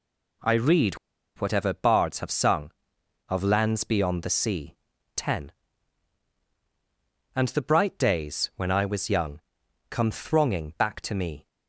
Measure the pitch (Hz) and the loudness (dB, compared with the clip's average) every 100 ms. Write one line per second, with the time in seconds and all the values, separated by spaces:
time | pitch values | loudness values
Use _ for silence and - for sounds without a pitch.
0 | _ _ _ _ - 117 123 175 107 - | _ _ _ _ 0 2 4 4 2 -2
1 | _ _ _ - 101 101 98 90 117 107 | _ _ _ -8 -2 0 0 0 2 4
2 | 82 - - - 120 85 76 _ _ _ | 2 -4 -8 0 0 0 -4 _ _ _
3 | _ _ _ 95 98 104 110 110 - 107 | _ _ _ 0 2 2 2 0 0 0
4 | 92 90 87 - 120 92 76 _ _ _ | 2 0 -2 -2 -2 -4 -6 _ _ _
5 | _ - - 107 73 _ _ _ _ _ | _ -8 -4 -6 -8 _ _ _ _ _
6 | _ _ _ _ _ _ _ _ _ _ | _ _ _ _ _ _ _ _ _ _
7 | _ _ _ 135 127 - - 156 202 _ | _ _ _ -2 0 -2 2 2 2 _
8 | 113 85 76 - - - 92 95 101 101 | 0 2 -2 -8 -8 -4 0 2 0 -2
9 | - 92 78 73 _ _ _ _ _ - | 0 0 0 -8 _ _ _ _ _ -2
10 | 113 - - 156 147 92 78 - 107 - | -2 -2 0 2 2 0 -4 -2 -2 -2
11 | - 98 87 73 _ _ | -6 -4 -4 -6 _ _